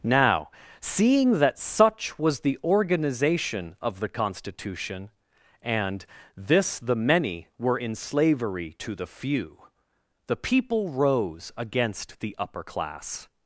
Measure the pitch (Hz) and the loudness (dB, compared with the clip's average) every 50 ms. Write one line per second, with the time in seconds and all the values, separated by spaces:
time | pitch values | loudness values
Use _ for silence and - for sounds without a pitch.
0 | - 117 127 135 135 117 95 80 73 - _ - - - - - - - - - | 2 4 4 6 6 6 4 2 -2 -8 _ -20 -20 -20 -20 -14 -12 -8 0 2
1 | 208 240 269 277 269 254 226 156 143 135 - - - - - - 214 220 214 - | 4 4 6 6 6 4 4 4 4 2 2 -2 -14 -10 4 6 6 6 6 -2
2 | - - - - 151 160 147 - - 139 131 - - 165 190 208 208 165 180 165 | -10 -10 -6 0 0 0 0 2 0 -2 -2 0 0 2 2 2 2 2 0 0
3 | 156 143 127 117 135 151 175 165 - - - 98 87 82 85 _ - 117 95 95 | 0 -2 0 2 2 2 2 0 -2 -4 -4 -6 -6 -8 -10 _ -4 -4 -2 -2
4 | 107 101 - - 110 101 95 - - 101 95 - - 104 95 - - - 98 92 | -6 -6 -2 -2 -2 -2 -2 -6 -10 -12 -12 -8 -8 -8 -6 -6 -8 -8 -8 -8
5 | 98 104 _ _ _ _ _ _ _ _ _ _ - 120 117 110 101 95 98 95 | -10 -12 _ _ _ _ _ _ _ _ _ _ -6 -4 -2 0 0 -2 -4 -6
6 | - _ - - - - _ - 98 95 151 190 185 - - - 120 117 123 113 | -8 _ -20 -20 -20 -20 _ -16 0 4 4 4 4 0 -6 -6 -2 -2 0 2
7 | 110 127 160 180 156 104 87 85 82 _ _ - 120 127 123 127 123 113 110 - | 4 4 4 4 2 -2 -4 -6 -12 _ _ -2 0 0 0 0 -2 -6 -6 -8
8 | - - 143 143 156 160 151 123 120 104 92 90 85 80 76 _ - - 104 87 | -8 -2 0 2 4 4 2 2 -2 -4 -4 -6 -8 -8 -10 _ -8 -8 -6 -6
9 | 90 - - - - 131 147 127 87 76 - _ - - _ _ _ _ _ _ | -8 -10 -10 -8 -4 -2 -2 -2 -4 -6 -12 _ -20 -20 _ _ _ _ _ _
10 | _ _ _ _ _ - 240 - - - 247 262 254 - 233 220 208 170 135 127 | _ _ _ _ _ -6 -6 -4 -2 0 0 0 2 0 -2 -2 -2 -2 0 2
11 | 143 139 135 123 104 87 80 82 - - - - 120 107 - 123 120 110 98 - | 2 4 4 2 0 -2 -6 -10 -16 -16 -10 -10 -10 -2 0 0 0 0 -2 -6
12 | - - - _ - 107 - - 101 - - 92 - - - 95 80 76 76 - | -12 -16 -10 _ -8 -8 -4 -6 -8 -6 -6 -12 -12 -6 -6 -6 -6 -6 -8 -12
13 | - - - - - _ _ _ _ | -12 -12 -14 -14 -14 _ _ _ _